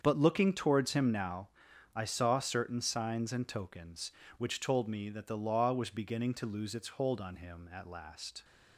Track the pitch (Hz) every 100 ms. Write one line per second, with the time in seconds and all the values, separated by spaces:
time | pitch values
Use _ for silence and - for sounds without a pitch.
0 | 147 143 156 170 196 185 156 139 131 147
1 | 131 107 92 90 101 _ - - - 113
2 | 110 - 120 131 - 120 117 120 - 117
3 | 113 113 113 123 123 110 92 90 85 85
4 | - - - - 120 - - 131 110 107
5 | 104 107 - 110 107 113 120 127 113 -
6 | 104 117 123 123 117 104 107 113 - -
7 | 131 123 92 87 87 85 85 90 87 87
8 | 78 82 - - - - _